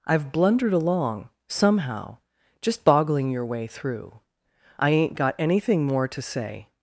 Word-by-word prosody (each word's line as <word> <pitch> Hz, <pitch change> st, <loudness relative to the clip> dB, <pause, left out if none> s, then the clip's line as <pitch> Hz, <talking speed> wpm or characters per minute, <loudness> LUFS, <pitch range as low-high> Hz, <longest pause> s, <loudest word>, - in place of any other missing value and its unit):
I've 150 Hz, -3 st, 0 dB
blundered 200 Hz, -, +3 dB
along 160 Hz, -, -1 dB, 0.2 s
somehow, 200 Hz, -10 st, 0 dB, 0.4 s
just 230 Hz, +1 st, -2 dB
boggling 150 Hz, -3 st, +4 dB
your 125 Hz, -2 st, -3 dB
way 115 Hz, -1 st, -6 dB
through. 115 Hz, -2 st, -9 dB, 0.6 s
I 145 Hz, +1 st, +3 dB
ain't 155 Hz, 0 st, +2 dB
got 135 Hz, -2 st, 0 dB
anything 180 Hz, +1 st, +1 dB
more 135 Hz, -1 st, 0 dB
to 135 Hz, -, -9 dB
say. 110 Hz, -4 st, -8 dB
145 Hz, 140 wpm, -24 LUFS, 125-175 Hz, 0.6 s, boggling